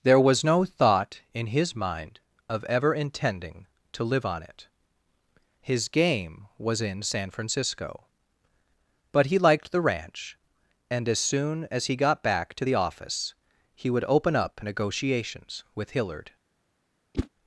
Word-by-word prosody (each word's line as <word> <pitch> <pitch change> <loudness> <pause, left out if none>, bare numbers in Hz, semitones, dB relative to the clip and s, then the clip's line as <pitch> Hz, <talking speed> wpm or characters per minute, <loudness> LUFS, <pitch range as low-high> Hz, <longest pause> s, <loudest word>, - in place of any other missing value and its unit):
There 130 0 +9
was 130 -2 +6
no 165 +4 +5
thought 185 0 +3
in 115 0 -5
his 155 +8 0
mind 90 -7 -6 0.3
of 110 -1 -4
ever 125 +5 +2
intending 110 - -4 0.3
to - - -4
live 130 +3 0
on 85 -3 -3
it. - - -20 0.9
His 120 -3 -1
game 110 - +1
was 115 +1 -1
in 100 -2 -4
San 95 -1 -2
Francisco. 115 +6 -4 1.0
But 145 -1 +5
he 190 +8 +2
liked 155 -3 +5
the 180 - +3
ranch, 125 - -3 0.5
and 120 -1 -2
as 115 - +2
soon 150 +3 0
as 125 -1 -1
he 135 - -1
got 145 +3 +2
back - - 0
to - - -4
the - - +1
office - - -2 0.4
he 125 - -3
would 120 -1 +1
open 150 +4 +3
up 120 - -1
negotiations 110 +4 -3
with - - -7
Hillard. - - -4
125 Hz, 145 wpm, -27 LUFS, 110-150 Hz, 1.0 s, There